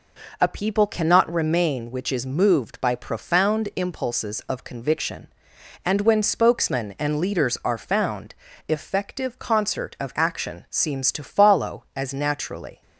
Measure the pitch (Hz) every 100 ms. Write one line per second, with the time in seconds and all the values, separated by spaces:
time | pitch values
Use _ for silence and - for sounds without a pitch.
0 | _ - - - 180 - 214 214 208 -
1 | 160 180 - 170 156 170 170 131 117 127
2 | - 127 131 143 202 160 117 - 127 123
3 | - 113 - 175 196 220 214 - 180 -
4 | 123 - 104 104 - 131 - 120 127 156
5 | - 90 - _ _ - - - - 196
6 | 202 214 208 - 233 240 - 135 104 98
7 | 151 151 190 190 131 - - 117 - 208
8 | 170 104 92 - - - - 151 - 196
9 | - - 262 - - 220 208 - 85 -
10 | 139 - 165 - - 85 - - 156 135
11 | 131 - 139 - 208 180 107 98 _ -
12 | 135 139 147 143 - 85 67 50 _